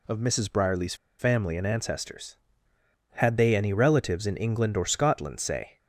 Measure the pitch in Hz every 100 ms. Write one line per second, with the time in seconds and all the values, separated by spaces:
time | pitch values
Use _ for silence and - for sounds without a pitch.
0 | - 110 120 120 101 104 95 92 90 -
1 | _ _ 123 120 92 82 98 113 - 78
2 | - - - - _ _ _ _ _ _
3 | _ - 120 117 117 104 104 98 135 156
4 | - 87 104 95 113 110 110 101 87 -
5 | 147 - 71 62 - 65 53 _